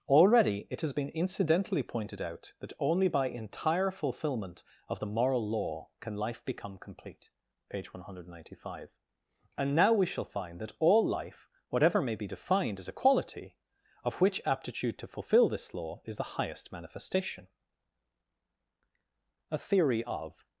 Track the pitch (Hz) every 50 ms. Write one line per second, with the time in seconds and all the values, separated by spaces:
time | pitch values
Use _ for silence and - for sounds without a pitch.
0 | _ - 135 147 175 208 226 240 185 117 101 98 - _ 131 - - 147 131 151
1 | 139 139 - 160 175 190 - - 180 151 156 185 196 - 196 156 117 - - 117
2 | 107 101 - 98 95 85 85 - - - _ _ - 104 - - 139 143 170 185
3 | 190 180 - 139 135 - - 120 110 104 - - - 156 165 185 190 190 185 -
4 | - 135 120 - - 151 135 117 101 90 87 - - _ - _ _ _ 113 -
5 | 110 101 104 113 123 135 135 123 110 104 110 107 95 82 78 80 - _ _ _
6 | - 117 104 101 107 117 117 - _ - 120 - - 101 98 95 - 104 92 -
7 | - 98 90 _ - - _ _ _ _ _ _ _ _ - 98 92 - - 92
8 | 90 - 95 90 82 87 87 85 82 - - _ - 98 90 78 78 - _ _
9 | _ _ _ _ _ _ _ _ _ _ _ - 139 139 139 156 180 226 233 208
10 | 185 - - - 104 - - 101 90 85 85 90 107 107 - _ - 165 202 226
11 | 208 139 95 78 80 90 - - - _ _ _ _ _ - 123 143 170 185 202
12 | 147 120 110 - 107 92 98 - - - 185 196 170 117 101 95 90 92 - -
13 | - 269 277 190 - - - - 92 92 _ _ _ _ _ _ _ _ _ _
14 | - 123 - - 180 202 - - - 151 135 - - - - - - 120 107 -
15 | - - - - - - - 240 240 160 110 98 - - - 90 82 80 82 -
16 | _ - 107 - - - - - 120 85 78 - - - - - - - - -
17 | - - - 185 185 - - - 101 _ _ _ _ _ _ _ _ _ _ _
18 | _ _ _ _ _ _ _ _ _ _ _ _ _ _ _ _ _ _ _ _
19 | _ _ _ _ _ _ _ _ _ _ 160 143 - - 202 190 165 139 120 110
20 | 113 120 107 78 80 80 - - _ _ _ _